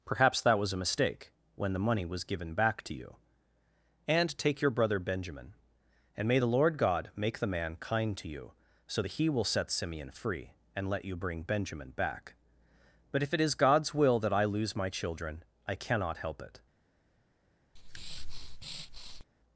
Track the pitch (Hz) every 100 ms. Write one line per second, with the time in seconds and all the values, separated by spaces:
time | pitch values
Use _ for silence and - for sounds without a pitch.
0 | - 123 131 - 123 107 101 95 92 -
1 | 113 - - _ _ - 101 95 107 110
2 | 85 87 - 92 85 85 110 - - 67
3 | - - _ _ _ _ _ _ _ _
4 | - 160 170 - 151 143 143 117 110 101
5 | 90 95 90 71 65 - _ _ _ _
6 | _ - 110 131 120 123 160 151 104 85
7 | - - 110 - 110 87 82 80 - 110
8 | 110 95 80 71 60 _ _ _ - -
9 | 95 - 160 135 101 107 87 - 90 80
10 | 67 - 117 82 60 _ _ - 98 98
11 | 98 90 92 82 82 104 95 76 65 -
12 | 87 58 - - _ _ _ _ _ _
13 | _ 139 143 160 156 - 131 151 151 147
14 | 139 120 104 98 104 104 107 104 95 -
15 | 92 80 80 78 - _ - 98 - 113
16 | 87 80 80 76 64 - _ _ _ _
17 | _ _ _ _ _ _ _ - - -
18 | - - - - - - - - - -
19 | - - - _ _